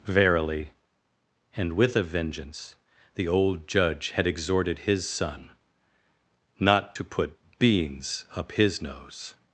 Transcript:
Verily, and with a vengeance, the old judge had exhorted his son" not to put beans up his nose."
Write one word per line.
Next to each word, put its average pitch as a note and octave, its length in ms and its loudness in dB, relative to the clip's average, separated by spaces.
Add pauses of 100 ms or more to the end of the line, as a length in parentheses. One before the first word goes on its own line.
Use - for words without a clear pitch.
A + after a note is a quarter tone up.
Verily, E2 640 2 (840)
and F2 160 -2
with A#2+ 240 2
a G2+ 60 2
vengeance, D#2+ 720 -6 (400)
the F#2 120 -2
old F#2 400 2
judge E2 440 0
had F2+ 160 0
exhorted E2+ 520 0
his G2 300 0
son" C#2+ 420 -8 (1080)
not G2 360 4
to F#2 100 -8
put D#2 340 -4 (200)
beans D#2+ 640 0 (100)
up - 180 -8
his G#2 300 2
nose." - 540 -14 (180)